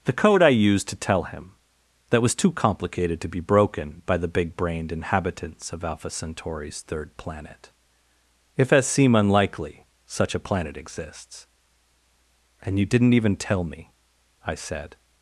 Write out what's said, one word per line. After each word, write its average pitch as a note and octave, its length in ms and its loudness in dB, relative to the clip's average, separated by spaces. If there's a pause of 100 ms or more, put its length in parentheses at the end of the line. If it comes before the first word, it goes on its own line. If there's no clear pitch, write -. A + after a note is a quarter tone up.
The B2+ 80 0
code G#3 280 4
I D#3+ 80 8
used G#2 380 4
to - 80 -8
tell F#2 280 0
him D#2+ 300 -14 (560)
that A#2+ 140 2
was A#2+ 100 2
too - 180 2
complicated F2 720 -2
to - 80 -8
be E2 140 -6
broken E2+ 640 0
by F#2 120 2
the E2+ 120 -4
big E2 260 -2
brained E2 380 -4
inhabitants E2 800 -6
of F2 100 -10
Alpha D#2+ 260 -8
Centauri's D#2 720 -10
third - 360 -10
planet, - 540 -16 (840)
if C3 160 2
as C#3 160 4
seem C3+ 260 4
unlikely G2+ 720 2 (200)
such - 280 -4
a F2 60 -4
planet E2 380 -4
exists." - 720 -16 (1160)
"And G2 160 -2
you G2 80 2
didn't B2 280 4
even A2 220 4
tell F#2 280 -2
me," E2 280 -10 (540)
I E2 80 -4
said. - 420 -10 (260)